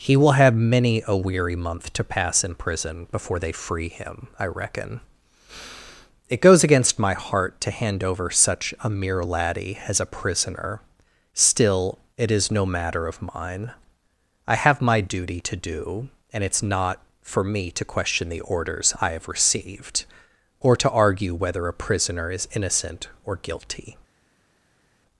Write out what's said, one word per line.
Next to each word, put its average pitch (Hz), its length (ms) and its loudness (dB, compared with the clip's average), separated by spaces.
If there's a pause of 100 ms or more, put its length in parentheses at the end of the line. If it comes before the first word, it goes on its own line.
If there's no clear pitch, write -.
He 139 140 6
will 143 140 8
have 135 240 8
many 113 520 4
a 104 80 2
weary 92 400 0
month 85 380 -6
to - 100 -2
pass 87 400 0
in 85 120 -6
prison 82 560 -6
before - 260 -4
they 82 140 -4
free 82 380 -6
him, - 400 -14 (100)
I 101 60 -2
reckon. 101 560 -8 (1300)
It 123 140 -2
goes 180 220 10
against 147 340 4
my 98 160 2
heart - 480 -2
to - 100 -2
hand 101 320 -4
over 90 280 -4
such - 420 2 (100)
a - 60 -2
mere 95 340 -2
laddie 87 560 -4 (120)
as 101 100 -2
a - 80 -2
prisoner; - 760 -6 (540)
still 95 640 2 (180)
it 113 140 0
is 104 180 0
no 104 160 0
matter 85 440 -2
of - 120 -10
mine. 92 520 -8 (760)
I 117 80 2
have 143 260 4
my 117 200 4
duty 90 400 -4
to - 160 -6
do, 85 500 -6 (260)
and 104 120 -2
it's - 180 0
not 95 400 -2 (180)
for - 220 0
me 98 280 -2
to - 120 -6
question - 460 -2
the 82 100 -6
orders 85 640 -2
I 85 120 0
have 80 140 -10
received, - 760 -2 (560)
or 127 160 6
to 135 140 2
argue 101 420 4
whether 87 340 -2
a 85 120 -6
prisoner 87 520 -2
is 92 220 -6
innocent 87 560 -4 (160)
or 98 120 -6
guilty." - 600 -10 (1200)